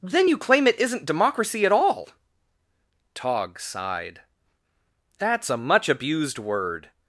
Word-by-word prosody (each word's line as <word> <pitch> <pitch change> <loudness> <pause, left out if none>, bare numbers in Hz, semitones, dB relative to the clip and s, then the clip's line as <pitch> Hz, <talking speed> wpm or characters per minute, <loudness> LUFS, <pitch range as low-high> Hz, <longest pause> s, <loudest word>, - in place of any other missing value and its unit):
"Then 355 - +3
you 310 -5 +3
claim 265 0 +4
it 235 - +4
isn't 250 -2 -1
democracy 220 - +1
at 190 - +3
all?" 390 - +2 1.0
Tog - - -4
sighed. - - -8 1.0
"That's 230 +3 -1
a - - -1
much 215 - +2
abused 145 0 -1
word. 100 -7 -5
210 Hz, 125 wpm, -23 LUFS, -, 1.0 s, claim